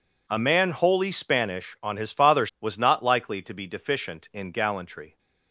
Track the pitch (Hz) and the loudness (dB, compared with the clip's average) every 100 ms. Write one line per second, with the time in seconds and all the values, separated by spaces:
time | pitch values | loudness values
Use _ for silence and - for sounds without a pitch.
0 | _ _ _ 110 123 170 185 147 175 190 | _ _ _ -2 2 2 2 2 2 2
1 | 196 - - 135 107 92 - - 104 104 | 0 -4 0 0 0 -4 -10 -10 -8 -6
2 | 110 - 143 147 110 _ 110 101 123 147 | -6 4 6 6 0 _ -6 0 2 2
3 | 123 123 120 101 95 101 92 98 - 139 | 2 2 0 -8 -8 -12 -10 -8 -4 -4
4 | - 80 - 104 95 98 107 98 90 - | -4 -12 -14 -10 -8 -2 -2 -2 -8 -14
5 | 78 _ _ _ _ | -18 _ _ _ _